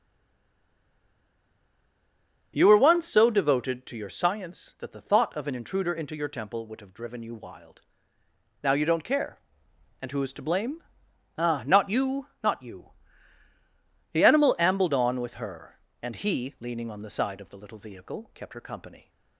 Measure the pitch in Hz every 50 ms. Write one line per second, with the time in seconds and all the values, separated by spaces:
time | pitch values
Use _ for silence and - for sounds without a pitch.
0 | _ _ _ _ _ _ _ _ _ _ _ _ _ _ _ _ _ _ _ _
1 | _ _ _ _ _ _ _ _ _ _ _ _ _ _ _ _ _ _ _ _
2 | _ _ _ _ _ _ _ _ _ _ _ 143 170 202 214 208 240 311 349 349
3 | - - - 214 220 240 208 202 160 143 139 127 117 135 127 127 _ - 127 113
4 | 104 95 - - - 175 202 220 196 170 175 - - - - _ - - - 107
5 | _ - 196 220 240 - - 156 131 143 131 123 113 - - 196 185 170 170 156
6 | 156 - 156 151 147 143 - 127 110 104 117 117 113 107 110 104 104 95 98 -
7 | 117 113 117 120 113 113 117 107 107 92 87 - 85 82 - - _ _ _ _
8 | _ _ _ _ _ _ _ _ _ _ _ _ - 139 139 147 151 151 165 165
9 | - - 262 277 - - - _ _ _ _ _ _ _ _ _ _ _ _ _
10 | - 127 143 139 139 131 - - 131 147 175 196 220 254 311 330 _ _ _ _
11 | _ _ _ _ _ _ _ - 165 170 156 131 113 131 170 202 180 180 202 254
12 | 269 262 269 277 262 _ _ _ - 214 - - 131 120 104 90 87 - - _
13 | _ _ _ _ _ - _ _ _ _ _ _ _ _ _ _ _ _ _ _
14 | _ _ _ 160 180 226 285 302 294 277 - - 170 180 190 190 190 160 143 131
15 | 123 123 127 127 120 117 - - 120 101 90 80 73 - - _ _ _ _ _
16 | - 123 113 - - 208 185 131 120 135 _ _ 120 123 120 117 117 113 104 104
17 | 104 104 - - 120 101 98 90 98 - - 98 104 98 113 104 - 110 95 92
18 | 92 - 139 202 226 _ _ - - - - 120 _ - 120 95 - 90 87 -
19 | _ _ _ _ _ _ _